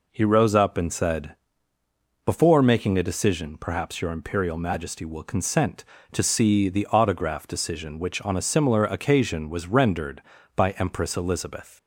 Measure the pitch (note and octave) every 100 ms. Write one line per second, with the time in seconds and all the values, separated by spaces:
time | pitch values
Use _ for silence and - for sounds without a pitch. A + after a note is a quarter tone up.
0 | _ - G#2+ G#2+ A2+ G#2 G2 - E2+ -
1 | F2 D#2+ D2+ - _ _ _ _ _ _
2 | _ _ - G2+ E3 D3+ B2+ A#2 G#2+ F#2+
3 | F2 - G#2+ E2 D#2 - - E2+ E2 -
4 | F2 E2 - G#2 F2+ D#2+ E2+ E2+ E2 -
5 | E2 D#2+ - F#2 - - A#2+ - - -
6 | _ - - - A2 G#2 G2 F#2+ G#2 A2
7 | A2 E2+ D#2+ D2+ - - - D2+ D#2 D#2+
8 | F2+ - G2+ F#2 - D#3+ C#3+ A2 G#2 G2+
9 | - C#3+ A2+ D#2+ D#2 E2+ E2+ A#2+ B2 E2+
10 | D2 C2+ _ - _ - F#2+ - F#2+ -
11 | E2 - F2+ F2 D2 - - -